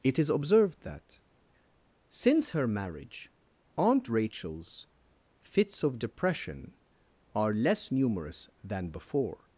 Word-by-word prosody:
It 130 0 +2
is 155 -1 +3
observed 195 +4 +4
that, - - -14 0.9
since 295 +5 +3
her 140 -7 0
marriage, 95 -9 -7 0.5
Aunt 250 +4 +4
Rachel's 110 -8 -3 0.5
fits 200 -3 0
of 135 -6 0
depression 120 - -4 0.6
are 105 0 +2
less 210 - +2
numerous 90 - 0
than 95 -3 -6
before. 80 - -4
125 Hz, 105 wpm, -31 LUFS, -, 0.9 s, observed